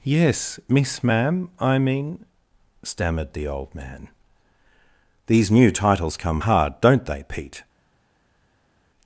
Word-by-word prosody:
"Yes, 150 -1 0
Miss 135 +2 0
ma'am, 145 +10 0
I 130 0 +1
mean," 135 +4 -3 0.6
stammered 80 -4 -5
the 75 0 -7
old 70 -1 -10
man. - - -15 1.2
"These 115 -2 +3
new 120 -1 +7
titles 100 -6 0
come 80 -4 -4
hard, 75 - 0
don't 125 +2 +5
they, 75 -2 -8
Pete?" - - -12
120 Hz, 115 wpm, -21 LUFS, 80-135 Hz, 1.2 s, new